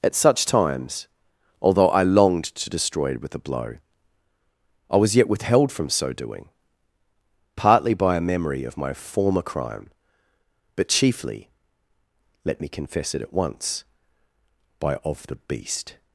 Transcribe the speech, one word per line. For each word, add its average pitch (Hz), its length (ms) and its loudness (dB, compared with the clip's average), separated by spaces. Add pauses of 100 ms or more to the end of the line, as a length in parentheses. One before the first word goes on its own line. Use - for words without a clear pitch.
At - 120 0
such - 320 4
times, 69 600 -2 (540)
although 92 280 6
I 95 120 4
longed 92 440 4
to - 260 -10
destroy 76 400 -4
it 60 100 -6
with - 140 -12
a 65 40 -8
blow, 60 360 -6 (1120)
I - 80 2
was 104 180 2
yet 127 140 6
withheld 127 420 2
from 73 180 -6
so 67 220 -4
doing, 57 380 -12 (1040)
partly 110 380 4
by 92 240 2
a 85 40 -2
memory 85 420 -4
of 60 180 -10
my 67 120 -6
former 95 500 -2
crime, 55 480 -8 (840)
but 92 120 -2
chiefly, 67 640 0 (920)
let - 160 -4
me 76 80 -8
confess - 460 -6
it 65 80 -6
at - 120 -12
once, - 500 -4 (960)
by 73 160 0 (100)
of 76 220 -6
the 67 80 -10
beast. - 640 -10 (180)